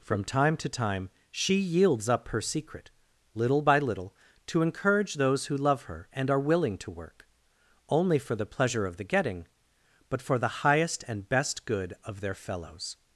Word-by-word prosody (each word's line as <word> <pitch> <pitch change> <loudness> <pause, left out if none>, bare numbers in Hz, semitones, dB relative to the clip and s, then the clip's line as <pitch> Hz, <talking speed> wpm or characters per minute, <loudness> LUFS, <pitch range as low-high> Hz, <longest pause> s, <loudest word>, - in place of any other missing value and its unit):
From 105 -3 -2
time 140 +7 +3
to - - -4
time 100 -8 -3 0.2
she 190 - +2
yields 180 - +3
up - - +1
her - - -2
secret, - - -6 0.4
little 120 +6 +2
by 145 -1 +6
little, 100 -9 -4 0.3
to 170 - +1
encourage 200 +5 +2
those 135 -2 +2
who 145 - -3
love 140 -2 +2
her 85 +2 -14
and 135 0 -3
are 135 0 +4
willing 150 - +2
to - - -10
work, 85 -2 -17 0.6
only 160 0 +3
for 120 - -4
the 105 -1 -4
pleasure 115 -1 0
of 90 -2 -8
the - - -8
getting, 95 - -1 0.6
but - - -3
for - - +1
the - - -3
highest 160 +3 +4
and 100 -4 -8
best 130 0 +1
good 95 -2 -3
of 105 -3 -11
their 100 -2 -4
fellows. 90 -3 -9
130 Hz, 185 wpm, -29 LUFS, 100-150 Hz, 0.6 s, by